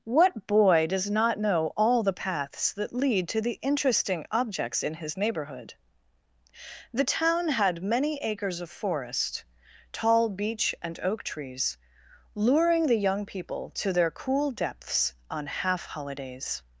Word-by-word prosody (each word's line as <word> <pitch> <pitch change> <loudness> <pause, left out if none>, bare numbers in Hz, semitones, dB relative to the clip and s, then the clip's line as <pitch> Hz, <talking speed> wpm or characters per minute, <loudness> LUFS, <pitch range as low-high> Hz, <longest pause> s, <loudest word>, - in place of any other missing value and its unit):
What 255 - +3
boy 190 -7 +6
does 190 +3 -1
not 225 +2 +2
know 185 -7 +1
all 230 +3 +4
the 200 -3 +2
paths 175 -7 -2
that 210 +1 -5
lead 240 -9 +1
to 220 - 0
the 235 +1 -3
interesting 260 - +1
objects 215 - -1
in 155 - -3
his 155 -2 -6
neighborhood? 155 - -4 1.2
The 270 +4 +1
town 330 +4 +2
had 195 - +1
many 265 +9 0
acres 200 -5 -3
of 175 -1 -9
forest, 135 - -2 0.5
tall 230 0 +3
beech 215 +3 -1
and 165 -1 -7
oak 200 +3 -1
trees, 130 - -3 0.6
luring 320 +9 +4
the 240 -4 +4
young 200 0 0
people 185 -3 -7
to 195 -2 -1
their 175 -2 +3
cool 275 - -1
depths 145 - -1 0.2
on 150 - -5
half 185 +4 -1
holidays. 135 - -6
205 Hz, 145 wpm, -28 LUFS, 165-235 Hz, 1.2 s, boy